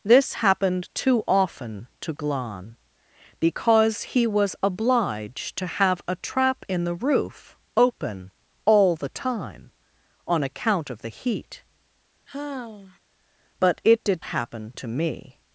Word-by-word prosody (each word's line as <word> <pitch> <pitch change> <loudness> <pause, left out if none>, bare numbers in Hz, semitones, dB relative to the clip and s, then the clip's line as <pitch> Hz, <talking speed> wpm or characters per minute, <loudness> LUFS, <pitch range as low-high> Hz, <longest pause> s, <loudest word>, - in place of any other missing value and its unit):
This 245 +6 +6
happened 190 -3 +2
too 250 -5 +2
often 125 - 0
to 160 - -5
Glahn, 120 -8 -5 0.6
because 220 +6 +3
he 245 -2 +1
was 205 -3 +1
obliged 195 - 0
to 185 - -2
have 185 0 +1
a 180 - -1
trap 260 +7 0
in 180 -2 -1
the 175 0 -1
roof 265 +12 -2 0.2
open 105 - +1 0.3
all 200 -5 +6
the 145 -3 -5
time, 255 -3 -6 0.5
on 170 -3 +1
account 160 - -1
of 120 -2 -9
the 115 - -6
heat; 240 - -5 2.0
but 180 -2 +3
it 230 0 +6
did 185 -6 0
happen 115 -1 -5
to 125 - -8
me. 155 +8 -4
185 Hz, 125 wpm, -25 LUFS, 135-220 Hz, 2.0 s, This